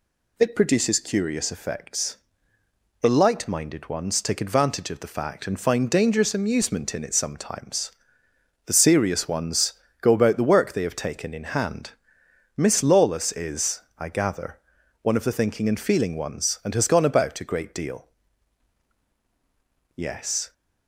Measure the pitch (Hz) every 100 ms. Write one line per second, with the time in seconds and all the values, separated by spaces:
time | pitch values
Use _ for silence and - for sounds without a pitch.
0 | _ _ _ _ 233 - 185 123 - 110
1 | - 107 82 78 - - - - - -
2 | - - _ _ _ _ _ _ _ _
3 | 120 127 202 226 - 82 78 78 - 82
4 | 92 - - 101 98 135 139 - - 85
5 | - - 76 - - 95 - 123 127 180
6 | 226 214 208 202 202 240 - 90 73 85
7 | 76 - 73 73 - - - - - _
8 | _ _ _ _ _ _ - - 151 165
9 | 101 87 - 80 82 80 - - _ _
10 | 120 113 117 110 120 190 - 104 87 -
11 | 87 76 80 78 78 98 92 - - _
12 | _ _ _ _ _ - 135 - 135 190
13 | 135 82 - - 82 76 - - _ _
14 | 82 101 101 92 85 - _ _ _ _
15 | 110 110 131 117 107 - 110 107 - 196
16 | 98 80 76 76 - - 104 - - 170
17 | 151 131 98 - - 85 82 - 76 65
18 | _ _ _ _ _ _ _ _ _ _
19 | _ _ _ _ _ _ _ _ _ -
20 | 80 - - - - _ _ _